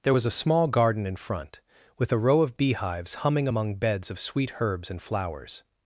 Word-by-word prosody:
There 135 - +4
was 130 -2 +6
a 120 - +1
small 160 +4 +5
garden 115 -4 +2
in 95 -1 -6
front, - - -9 0.4
with - - -1
a - - +4
row 135 +8 +4
of 130 -7 0
beehives 95 -10 -1
humming 145 -2 0
among 110 -5 -2
beds 100 -3 -1
of 90 - -9
sweet 135 +2 -2
herbs 95 -5 -3
and 90 - -9
flowers. - - -6
115 Hz, 205 wpm, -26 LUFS, 100-135 Hz, 0.4 s, was